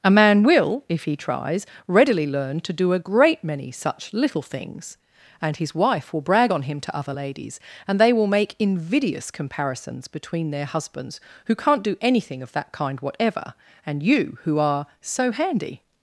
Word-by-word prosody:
A 190 - +6
man 205 +1 +8
will, 270 -1 +5
if 165 -1 -2
he 150 - -2
tries, 165 +5 -4 0.2
readily 200 - +5
learn 140 +1 -3
to 170 +3 -6
do 180 +1 +1
a 185 - +2
great 230 - +4
many 140 -6 -7
such - - -6
little 265 +6 -1
things - - -11 0.4
and 155 -2 -2
his 160 -2 -5
wife 160 -4 +1
will 160 - -2
brag 195 - +4
on 175 -6 0
him 145 +1 -6
to - - -8
other 140 -1 -6
ladies, 140 0 -9 0.3
and 195 +1 0
they 230 +2 +7
will 215 -3 +3
make 205 0 +1
invidious 200 - -1
comparisons 135 -3 -7
between 155 0 -6
their 145 0 -5
husbands 160 +2 -7 0.3
who 225 -1 +1
can't 295 +1 +2
do 205 -4 -2
anything 215 - 0
of 125 - -15
that 145 - -5
kind 135 -3 -5
whatever, 210 +10 -3 0.3
and 145 0 -6
you 275 +8 +2
who 155 -2 0
are 145 -1 +1 0.2
"so 255 -1 -1
handy." 325 +10 -3
170 Hz, 185 wpm, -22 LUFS, 145-215 Hz, 0.4 s, man